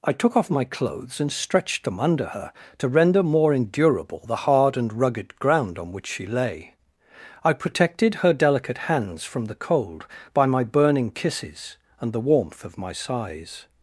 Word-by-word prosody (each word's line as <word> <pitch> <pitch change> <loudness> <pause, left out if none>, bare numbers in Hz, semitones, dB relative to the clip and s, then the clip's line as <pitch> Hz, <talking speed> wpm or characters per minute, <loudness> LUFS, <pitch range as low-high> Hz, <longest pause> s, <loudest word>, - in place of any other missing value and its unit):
I - - +1
took 240 0 +1
off 225 -5 +3
my 140 -6 +1
clothes 125 +1 -6
and 145 -1 -1
stretched 185 +5 -1
them 90 - -5
under 150 0 +1
her, - - -10 0.3
to 140 - -1
render 170 +8 +5
more 155 -2 +4
endurable 135 +5 0
the 115 -1 -2
hard 135 -1 +5
and 115 -3 -2
rugged 115 -4 -2
ground 135 - +1
on 85 +1 -10
which 100 -1 -11
she - - -6
lay. 125 -1 -4 0.7
I - - +5
protected 180 +6 +1
her 175 -2 +4
delicate 140 -4 +1
hands 100 - -2
from 120 -3 -6
the 105 - -10
cold 80 -2 -2 0.3
by 140 -1 +5
my 130 -1 +2
burning 140 -1 +3
kisses - - -6 0.2
and 115 -1 -4
the 115 - -3
warmth 140 -2 +1
of - - -14
my - - -9
sighs. 95 -11 -8
130 Hz, 180 wpm, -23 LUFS, 115-155 Hz, 0.7 s, render